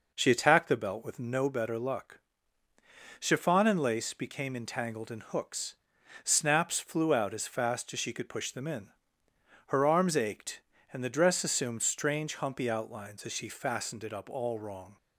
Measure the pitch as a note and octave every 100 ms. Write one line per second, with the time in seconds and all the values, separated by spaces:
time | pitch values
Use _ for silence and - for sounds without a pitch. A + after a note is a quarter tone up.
0 | _ - - A#2+ D3 E3 - B2+ G#2 G#2+
1 | - - A#2+ C3 C#3 B2+ A2+ A2+ B2+ B2
2 | - - _ _ _ _ _ _ _ -
3 | - - - D#3 - F3+ A3 F#3+ C3 A2+
4 | - - B2 - C3+ B2+ A2+ C3 A#2 A2
5 | A2 A2+ - E3+ - - - - _ _
6 | _ - - - D3+ D#3 F3 - - D#3+
7 | D#3+ C3 G2+ G#2+ - - A#2+ A#2+ - A#2+
8 | B2+ - - A2+ - B2+ C#3+ - D#3+ _
9 | _ _ _ _ _ - _ C#3 C#3+ E3
10 | F#3 D#3 G#2+ F#2+ - - _ _ _ C3+
11 | B2+ C3 F3+ F3+ D3+ - B2+ A2+ - -
12 | D3 D3 D#3 - C#3 B2+ B2 A2 A2+ A2+
13 | G2+ G#2 A#2 - A2 - C3+ A2+ - A2+
14 | G#2+ G#2 - C3 A#2+ A2+ G#2+ F#2+ F#2 G#2
15 | _